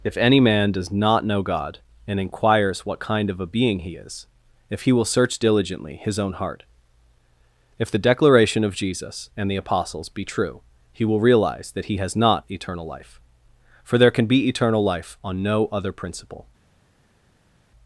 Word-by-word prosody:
If -, -, -5 dB
any 130 Hz, +3 st, +6 dB
man 105 Hz, -5 st, +4 dB
does 95 Hz, -2 st, -6 dB
not 105 Hz, +1 st, +2 dB
know 100 Hz, -2 st, 0 dB
God, 95 Hz, -, -5 dB, 0.3 s
and 100 Hz, -, -3 dB
inquires 100 Hz, +1 st, +1 dB
what -, -, -7 dB
kind 105 Hz, -1 st, -2 dB
of 95 Hz, -2 st, -6 dB
a 95 Hz, -, -5 dB
being 110 Hz, +2 st, 0 dB
he 90 Hz, 0 st, -11 dB
is, 85 Hz, -, -14 dB, 0.4 s
if -, -, -8 dB
he 130 Hz, -, +4 dB
will 115 Hz, -3 st, +3 dB
search 125 Hz, 0 st, +1 dB
diligently 105 Hz, -5 st, -1 dB
his 110 Hz, -1 st, -4 dB
own 100 Hz, -2 st, -3 dB
heart, -, -, -8 dB, 1.1 s
if -, -, -4 dB
the 110 Hz, -, +1 dB
declaration 120 Hz, -2 st, +5 dB
of 100 Hz, -3 st, -3 dB
Jesus 95 Hz, -3 st, -7 dB
and 100 Hz, -1 st, -4 dB
the 95 Hz, -, -2 dB
apostles -, -, -4 dB
be -, -, -9 dB
true, -, -, -5 dB, 0.3 s
he 60 Hz, -, -5 dB
will 110 Hz, -1 st, +1 dB
realize 120 Hz, +2 st, +3 dB
that -, -, -8 dB
he 105 Hz, -2 st, -4 dB
has 95 Hz, 0 st, -5 dB
not 110 Hz, 0 st, +3 dB
eternal 90 Hz, -3 st, -10 dB
life; 65 Hz, -5 st, -16 dB, 0.6 s
for 120 Hz, -, +1 dB
there 120 Hz, -1 st, +7 dB
can 120 Hz, -, +1 dB
be 130 Hz, +4 st, +3 dB
eternal 115 Hz, -4 st, +1 dB
life 90 Hz, -5 st, -3 dB
on 95 Hz, -1 st, -6 dB
no 105 Hz, +1 st, +1 dB
other 100 Hz, -2 st, -5 dB
principle. -, -, -13 dB
105 Hz, 180 wpm, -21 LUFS, 95-115 Hz, 1.1 s, there